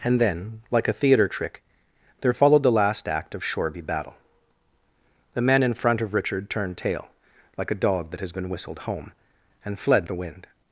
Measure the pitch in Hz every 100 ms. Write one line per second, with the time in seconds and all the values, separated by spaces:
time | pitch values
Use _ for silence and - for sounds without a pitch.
0 | 123 123 113 85 104 113 _ 120 117 -
1 | 135 127 98 - 85 - _ _ _ _
2 | _ _ 123 123 143 147 131 110 101 107
3 | - 78 - 95 - - 82 80 78 78
4 | - - _ _ _ _ _ _ _ _
5 | _ _ _ 123 123 131 127 117 120 113
6 | 107 104 - 95 101 113 95 90 104 85
7 | - _ _ _ _ - 98 101 110 95
8 | 80 82 92 90 92 87 - 82 - 87
9 | - _ _ _ _ _ 104 101 - 120
10 | 85 90 90 78 - _ _